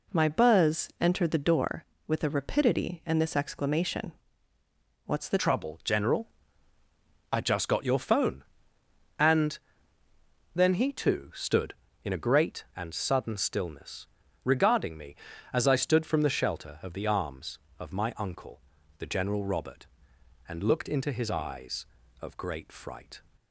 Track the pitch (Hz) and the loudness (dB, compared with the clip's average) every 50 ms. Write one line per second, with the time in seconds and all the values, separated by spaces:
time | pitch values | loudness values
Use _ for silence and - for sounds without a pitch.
0 | _ _ - 165 156 156 156 - 233 247 226 190 165 151 160 - - - _ _ | _ _ 2 2 2 4 4 4 6 8 8 8 6 6 4 0 -6 -10 _ _
1 | 170 175 180 - 180 156 - 151 143 170 170 139 - - - 160 - _ _ _ | 2 2 2 2 2 2 2 2 4 4 2 4 2 -2 -4 -8 -12 _ _ _
2 | _ - 156 - - 143 151 143 - - - 294 277 233 - - 82 - 180 - | _ -2 -2 0 0 -2 -2 -2 -4 0 0 4 4 4 2 2 -2 -4 -6 -8
3 | _ - 160 160 160 160 - 143 143 - - - 143 139 147 160 180 - - - | _ 0 2 2 2 2 0 -2 -2 -2 -6 -4 -2 0 0 0 0 -2 -4 -6
4 | - 165 - _ _ _ _ _ _ _ _ _ _ _ _ _ _ _ _ _ | -6 -8 -12 _ _ _ _ _ _ _ _ _ _ _ _ _ _ _ _ _
5 | _ - 143 147 - - - 180 - 160 127 107 - 78 78 - - - 104 107 | _ -4 -4 -4 -2 -2 -2 0 2 2 0 0 -2 -8 -10 -8 -2 0 0 2
6 | 104 113 147 208 226 - _ _ _ _ _ _ _ _ _ _ _ _ _ _ | 2 2 0 0 -2 -8 _ _ _ _ _ _ _ _ _ _ _ _ _ _
7 | _ _ _ _ _ _ - 113 - - 110 98 - - 113 104 - 127 127 135 | _ _ _ _ _ _ -2 -2 2 2 0 0 2 0 0 0 2 0 0 0
8 | - - 226 277 277 - 67 67 - _ _ _ _ _ _ _ _ _ _ _ | 2 2 2 4 4 0 -2 -6 -18 _ _ _ _ _ _ _ _ _ _ _
9 | _ _ _ - 147 160 160 160 151 151 - - _ _ _ _ _ _ _ _ | _ _ _ 2 4 4 6 4 2 0 -2 -8 _ _ _ _ _ _ _ _
10 | _ _ _ _ _ _ _ _ _ _ _ 170 180 185 185 175 254 277 - - | _ _ _ _ _ _ _ _ _ _ _ 2 4 4 4 2 0 0 -2 0
11 | - 165 98 71 69 73 - - - - - 98 71 71 - _ _ _ _ _ | 0 0 0 0 -4 -14 -12 -10 -2 0 0 0 0 -2 -12 _ _ _ _ _
12 | _ 104 95 85 - 117 127 147 165 185 - - - _ _ 92 87 82 - - | _ -4 -4 -2 0 2 2 2 2 0 -4 -14 -18 _ _ -10 -10 -8 -8 -8
13 | - - 135 131 - 117 107 101 - - - 107 92 85 76 69 71 - - - | -2 0 0 0 0 -4 -6 -4 -6 -4 -2 -4 -4 -4 -8 -12 -16 -16 -16 -16
14 | - _ _ _ _ _ _ _ _ 127 131 127 185 208 240 - - 87 80 80 | -18 _ _ _ _ _ _ _ _ 0 2 4 4 2 2 2 -2 -4 -8 -10
15 | 76 71 71 - - - - - - - - 123 117 135 131 127 - - 156 160 | -12 -14 -16 -18 -20 -20 -20 -20 -14 -2 -2 2 4 4 4 4 4 2 2 2
16 | 160 - - 151 151 143 - - - 107 85 - - 73 73 76 - 92 87 101 | 4 2 2 2 2 2 2 2 0 0 0 -2 -8 -12 -12 -10 -10 -8 -6 -4
17 | 104 107 107 98 85 73 65 67 - - - _ _ _ - - 85 78 95 98 | 0 0 2 0 0 -2 -8 -12 -14 -16 -16 _ _ _ -12 -12 -10 -6 -4 -2
18 | 107 117 - - 104 95 87 - - - - - _ _ _ _ _ _ _ _ | -2 -2 -2 -4 -6 -6 -6 -10 -12 -16 -16 -18 _ _ _ _ _ _ _ _
19 | 80 78 - 95 92 98 104 104 101 98 95 82 78 - - - - _ _ _ | -10 -4 -2 -2 -2 0 -2 -2 -2 -2 -2 -2 -4 -6 -14 -14 -20 _ _ _
20 | - _ _ _ - - - _ _ - 85 85 92 117 160 - - - - 139 | -20 _ _ _ -20 -20 -20 _ _ -10 -8 -2 2 2 2 0 0 -4 -4 -2
21 | 127 147 120 101 120 101 95 82 78 71 67 65 65 62 - - - _ _ - | -2 -2 -4 -4 -4 -2 -2 -4 -4 -6 -8 -10 -12 -12 -12 -12 -12 _ _ -20
22 | _ _ _ - 76 71 - - - 90 82 82 - - - - - 71 64 57 | _ _ _ -12 -12 -12 -10 -8 -6 -6 -6 -8 -10 -14 -20 -14 -12 -12 -12 -12
23 | - - - - _ _ _ _ _ _ | -16 -18 -20 -20 _ _ _ _ _ _